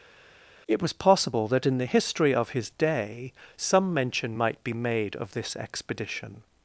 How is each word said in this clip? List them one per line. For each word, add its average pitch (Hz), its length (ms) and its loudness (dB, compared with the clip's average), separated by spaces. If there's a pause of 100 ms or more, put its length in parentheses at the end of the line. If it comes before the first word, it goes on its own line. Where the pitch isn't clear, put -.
(680)
It 220 140 2
was 170 120 -2
possible 123 560 4
that 131 180 2
in 131 100 2
the 127 80 0
history 151 500 2
of 120 180 0
his 117 200 -4
day 127 640 -2 (240)
some 190 360 2
mention 127 460 -2
might 113 260 0
be 117 100 -4
made 113 420 -2
of - 160 -8
this - 240 -6
expedition. 113 880 -10 (220)